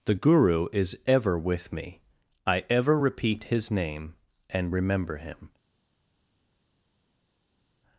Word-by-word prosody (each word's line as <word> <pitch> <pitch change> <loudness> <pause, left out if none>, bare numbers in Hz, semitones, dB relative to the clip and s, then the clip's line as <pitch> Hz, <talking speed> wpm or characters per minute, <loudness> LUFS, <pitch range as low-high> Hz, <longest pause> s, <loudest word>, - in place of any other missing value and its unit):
The 105 - +2
Guru 95 - +4
is 95 -3 0
ever 115 -9 +3
with 90 +1 -4
me: - - -10 0.5
I 90 -1 +2
ever 130 +6 +3
repeat 115 -6 -1
His 115 -1 -2
name 80 -4 -5 0.3
and 90 -1 -4
remember 90 -4 -2
Him. - - -15
95 Hz, 105 wpm, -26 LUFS, 90-120 Hz, 0.5 s, Guru